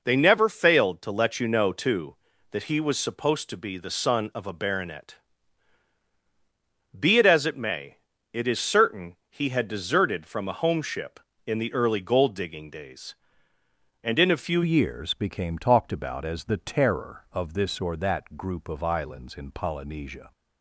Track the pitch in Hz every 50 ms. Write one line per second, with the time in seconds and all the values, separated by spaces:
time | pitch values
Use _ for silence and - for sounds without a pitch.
0 | _ 123 123 135 147 180 226 208 220 220 - - - 170 170 143 110 95 85 -
1 | - 110 101 104 113 113 - - 123 113 113 113 104 95 87 - - 135 113 90
2 | 78 69 - _ _ _ _ _ _ _ - - - - 156 151 156 147 135 -
3 | - - - - - 147 156 143 - - 113 92 85 104 95 92 85 90 - -
4 | - 139 123 113 107 107 _ 117 90 98 87 82 104 101 98 95 90 85 80 71
5 | _ - - _ _ _ _ _ _ _ _ _ _ _ _ _ _ _ _ _
6 | _ _ _ _ _ _ _ _ _ _ _ _ _ _ _ _ _ _ - 95
7 | 110 165 214 240 226 196 170 151 135 160 - 131 117 107 90 73 71 71 - _
8 | _ _ _ _ _ _ - 117 117 123 117 - - - - 208 220 - - 101
9 | 87 85 - _ _ _ _ - 143 131 127 127 117 98 107 101 90 90 135 180
10 | 190 143 101 82 - - - 110 98 98 90 - - 165 170 160 143 - - -
11 | 73 67 _ - _ _ _ _ _ - 110 113 113 113 - 127 120 117 110 101
12 | 92 90 120 131 139 131 98 95 92 80 80 78 78 76 76 78 73 65 65 -
13 | - - - _ _ _ _ _ _ _ _ _ _ _ _ _ _ _ _ _
14 | - 117 113 139 170 185 175 143 - - 170 175 170 165 160 156 107 65 58 62
15 | - - - _ 107 95 - - 92 85 82 80 - 123 123 113 - - 104 85
16 | 65 64 64 67 73 80 82 82 - - 110 92 _ - - 147 139 120 92 67
17 | 58 58 - - _ _ - 92 90 78 80 98 101 92 - - 95 87 82 80
18 | 95 98 90 76 - - 78 73 - 95 90 82 _ - 80 76 82 82 85 82
19 | 73 65 64 62 62 62 - - 71 69 - - 101 87 78 71 71 73 78 76
20 | 71 67 65 - - - _ _ _ _ _ _